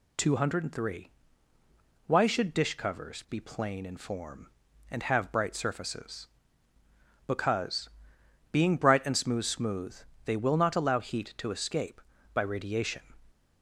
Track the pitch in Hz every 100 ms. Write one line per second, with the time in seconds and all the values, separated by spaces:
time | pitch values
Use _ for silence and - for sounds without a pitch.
0 | _ - 151 127 143 170 160 127 113 90
1 | 95 _ _ _ _ _ _ _ _ _
2 | - 160 220 226 196 160 151 - 104 87
3 | - - - 113 - - 107 95 92 92
4 | - 95 80 69 71 _ _ - - 123
5 | - 127 95 113 104 - 113 - 90 -
6 | - - - _ _ _ _ _ _ _
7 | _ _ - 131 - 104 90 - - -
8 | - - _ _ _ 151 170 170 139 135
9 | 139 127 131 117 107 - 113 98 92 -
10 | - - - 110 123 156 170 165 143 127
11 | - 120 101 - 120 95 - - 101 -
12 | - _ _ 120 101 101 98 107 113 -
13 | - - - _ _ _